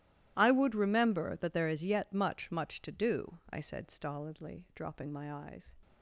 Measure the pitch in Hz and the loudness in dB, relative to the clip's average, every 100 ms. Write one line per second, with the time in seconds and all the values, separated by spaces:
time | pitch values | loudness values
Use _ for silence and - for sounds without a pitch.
0 | _ _ _ - 220 262 269 214 202 220 | _ _ _ 4 6 8 4 4 4 6
1 | 233 190 185 180 170 170 160 156 180 208 | 4 2 -2 -2 0 2 0 0 2 0
2 | - 196 190 - - 170 147 - - 143 | 0 0 0 -2 -4 -4 -4 -8 -10 -2
3 | 233 156 - 170 - - 147 - - - | 0 0 -4 -12 -10 -8 -6 -8 -10 -8
4 | 147 143 151 156 151 165 - - 165 - | -6 -6 -8 -10 -12 -12 -16 -10 -10 -8
5 | 143 143 147 147 147 170 - - - - | -8 -6 -8 -8 -10 -14 -16 -18 -20 -20